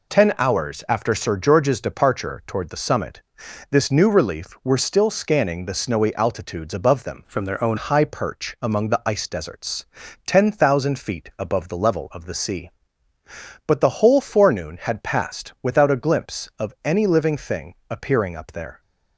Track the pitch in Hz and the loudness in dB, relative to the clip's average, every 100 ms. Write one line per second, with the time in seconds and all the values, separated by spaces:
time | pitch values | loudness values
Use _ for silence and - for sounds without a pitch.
0 | _ - 208 - 127 101 73 - - 113 | _ 4 4 2 0 0 -2 -10 -4 -2
1 | - 107 - 101 143 156 143 117 113 - | 0 -2 0 0 4 4 4 -2 -4 0
2 | 139 120 76 69 - 98 87 - - 127 | 0 0 -8 -10 -8 -8 -8 -10 -2 -2
3 | 87 - _ _ - - - 143 - 139 | -2 -12 _ _ -20 -20 0 0 4 4
4 | 214 202 113 78 87 - 127 131 - 196 | 6 4 2 -4 -10 -10 -2 0 0 0
5 | 214 - - 151 98 85 90 92 - 113 | 0 -2 0 0 0 -4 -6 -8 -2 0
6 | 107 - 117 - - 85 78 98 110 135 | 0 0 -2 -2 -10 -10 -8 0 2 2
7 | - 64 _ - 95 98 117 110 - 147 | -2 -12 _ -6 -4 -2 -2 -2 0 0
8 | 151 - 87 - - - 117 107 107 - | 0 -2 -6 -6 -14 -6 -2 -2 0 -2
9 | 113 104 - 87 - - - - - - | -2 -4 -6 -8 -8 -12 -12 -12 -14 -20
10 | - - - 190 208 208 143 139 135 135 | -20 -16 2 4 4 2 4 4 0 -4
11 | - 85 - - 92 95 90 90 107 87 | -6 -8 -10 -10 -2 -2 -2 0 0 0
12 | 69 90 90 85 - 90 85 _ _ _ | -10 -14 -12 -8 -6 -8 -10 _ _ _
13 | _ _ _ - - - - 143 139 - | _ _ _ -20 -20 -14 -2 2 2 4
14 | 226 269 - 208 202 104 78 87 - 107 | 4 4 2 4 4 4 -6 -8 -6 -6
15 | - 135 - - - _ 127 127 143 135 | -2 -2 -4 -10 -16 _ 0 4 4 2
16 | 151 143 - - - _ 107 _ 143 185 | 0 0 -2 -14 -14 _ -8 _ -2 0
17 | 214 160 156 147 - 92 76 - _ 110 | 2 2 2 -4 -4 -6 -6 -20 _ -10
18 | - 131 95 80 - 85 82 - _ _ | 0 0 0 -6 -12 -12 -12 -14 _ _
19 | _ | _